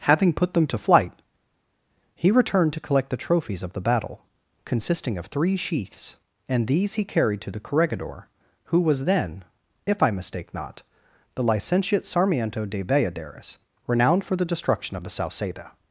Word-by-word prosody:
Having 165 +4 +5
put 180 +3 -1
them 165 -2 +5
to 120 -6 -4
flight, 100 - +5 1.0
he 175 - +3
returned 195 -9 +4
to 160 - -6
collect 135 -3 0
the 125 - -2
trophies 120 - -1
of 90 - -8
the 95 - -6
battle, 115 +2 -1 0.4
consisting 120 - 0
of 85 - -8
three 165 - 0
sheaths, 160 - -3 0.3
and 120 -3 0
these 190 +10 +1
he 215 -1 0
carried 105 - 0
to - - -8
the - - -8
corregidor, 155 +9 -2 0.4
who 170 - +3
was 150 -6 +1
then, 100 - 0 0.4
if 205 0 -1
I - - +4
mistake 95 -2 -3
not, - - -10 0.5
the 130 - -3
licentiate 180 - +2
Sarmiento 125 - +1
de 100 -1 -5
Valladares, 90 - -2 0.3
renowned 125 +11 +3
for 185 - -2
the 180 0 0
destruction 170 0 -2
of - - -7
the - - -9
Sauceda. - - -1
145 Hz, 165 wpm, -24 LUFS, 110-180 Hz, 1.0 s, Having